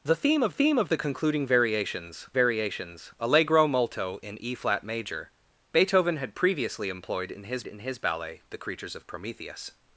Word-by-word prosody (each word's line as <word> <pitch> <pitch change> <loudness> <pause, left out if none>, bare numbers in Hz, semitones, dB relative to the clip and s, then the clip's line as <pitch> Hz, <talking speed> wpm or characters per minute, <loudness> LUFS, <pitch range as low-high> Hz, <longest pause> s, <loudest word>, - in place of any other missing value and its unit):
The 160 +3 +3
theme 290 - +3
of 235 - +1
theme 290 0 +3
of 210 -8 +1
the 160 - +2
concluding 150 0 -1
variations 110 -9 +1
variations 110 -9 0
("Allegro 155 +5 +6
molto" 120 -8 -1
in 105 +1 -10
E 125 +2 -5
flat 100 -3 -1
major) 115 -1 -6 0.4
Beethoven 185 -1 +5
had 130 -8 -6
previously 180 - 0
employed 95 0 -5
in 100 - -11
his 125 +4 -5
in 105 - -12
his 130 +4 -6
ballet, 80 -8 -4
The - - -10
Creatures - - -8
of - - -13
Prometheus. - - -10
125 Hz, 170 wpm, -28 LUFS, 100-160 Hz, 0.4 s, Allegro